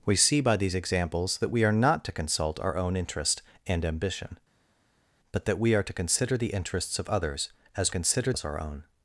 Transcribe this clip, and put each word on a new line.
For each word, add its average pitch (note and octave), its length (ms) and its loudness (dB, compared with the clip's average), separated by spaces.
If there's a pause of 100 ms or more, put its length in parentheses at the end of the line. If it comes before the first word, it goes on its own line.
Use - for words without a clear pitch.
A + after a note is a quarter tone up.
We G#2 100 4
see D3 260 4
by A#2+ 160 4
these F#2+ 180 0
examples F2 640 0
that - 140 -2
we A#2 120 4
are G#2+ 80 6
not A#2+ 340 4
to - 60 -6
consult D#2+ 480 -2
our F#2 160 -2
own F#2 220 0
interest E2+ 440 -2 (260)
and E2+ 180 0
ambition, E2 520 -4 (960)
but - 140 -4
that G2 120 0
we A2+ 160 4
are G2+ 100 4
to - 100 -8
consider A#2 420 0
the A2+ 180 -2
interests - 460 -4
of F2 80 -6
others E2 420 -2 (280)
as F#2+ 160 0
consider A#2+ 420 0
as - 140 -4
our D2+ 140 -4
own. D2 240 -8 (220)